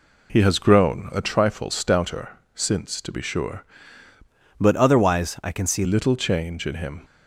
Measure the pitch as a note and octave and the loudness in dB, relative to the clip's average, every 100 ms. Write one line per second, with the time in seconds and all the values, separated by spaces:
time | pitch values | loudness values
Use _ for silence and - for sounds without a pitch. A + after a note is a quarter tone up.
0 | _ _ _ A#2 G2 F2 - G2+ E2+ - | _ _ _ 2 4 2 6 6 6 -2
1 | - F#2+ - - G#2+ - - - - F2+ | -6 -6 -2 0 0 -2 -8 -6 0 0
2 | F2 - - - _ - - G2 - - | 0 -8 -12 -18 _ -8 -4 -4 -4 -12
3 | - - - F2 A#1+ - _ - - - | -10 -10 -6 -6 -6 -10 _ -20 -20 -20
4 | - _ _ _ _ _ G#2 G2 C3 C3+ | -20 _ _ _ _ _ 2 4 4 6
5 | F#2+ F2 E2+ - - F2+ F#2 - F#2 G#2+ | 4 2 -4 -8 -8 -4 -4 -2 0 0
6 | C3 B2+ - F2 E2 E2+ D#2 D2 D#2 D#2 | 0 -2 0 -2 -4 -8 -8 -8 -10 -12
7 | - _ | -20 _